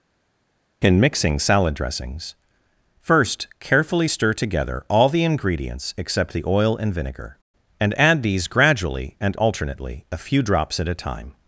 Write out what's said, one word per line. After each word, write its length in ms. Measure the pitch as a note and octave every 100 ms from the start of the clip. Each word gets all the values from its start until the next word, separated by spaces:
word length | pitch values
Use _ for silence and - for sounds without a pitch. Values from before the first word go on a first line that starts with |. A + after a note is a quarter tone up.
| _ _ _ _ _ _ _ _
In 160 | G2+ F#2
mixing 400 | C3+ - E2+ D2
salad 360 | - G2+ F2
dressings, 600 | C#2+ B1+ - B1 D2 - - _ _ _ _ _ _
first, 480 | - D#3+ A2+ - - _
carefully 480 | - C#3 D#3+ F3 D#3+
stir 260 | - A2
together 500 | G#2+ A#2 E2+ B1 B1+ _
all 200 | G#2 C3+
the 140 | E3
ingredients 720 | E3 D3+ G2 D#2+ B1+ B1+ -
except 380 | - F2+ - F2
the 100 | F2 D#2
oil 280 | G2 G#2+
and 160 | A2 G#2+
vinegar, 460 | F2 C2+ B1 A1 - _ _ _ _
and 140 | G#2 -
add 240 | D3+ D#3+
these 240 | A2+ F#2+ F2
gradually 680 | - D3 C3 E2+ C2 C2 _
and 160 | G2+
alternately 720 | - A2+ - D2 C2+ C2 B1+ _
a 80 | -
few 240 | - C#3
drops 380 | A2+ F2 D#2 -
at 80 | E2+
a 80 |
time. 380 | F2 - A#1 A#1 -